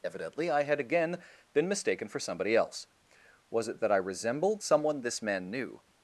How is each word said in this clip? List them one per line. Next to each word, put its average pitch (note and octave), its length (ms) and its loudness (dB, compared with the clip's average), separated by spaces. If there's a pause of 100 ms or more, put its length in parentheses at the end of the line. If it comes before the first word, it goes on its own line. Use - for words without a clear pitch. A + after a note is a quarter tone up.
Evidently F2+ 460 -6
I D3 140 2
had C#3+ 160 0
again E3 420 0 (320)
been D#3 140 4
mistaken A2 400 0
for C#3 120 -6
somebody F#2+ 360 0
else. - 320 2 (640)
Was A2 180 0
it - 140 -6
that G#2+ 100 4
I G2+ 60 6
resembled A#2 640 -2
someone D3+ 400 2
this A#2+ 200 -4
man F#2+ 280 -2
knew? G2+ 320 -8 (220)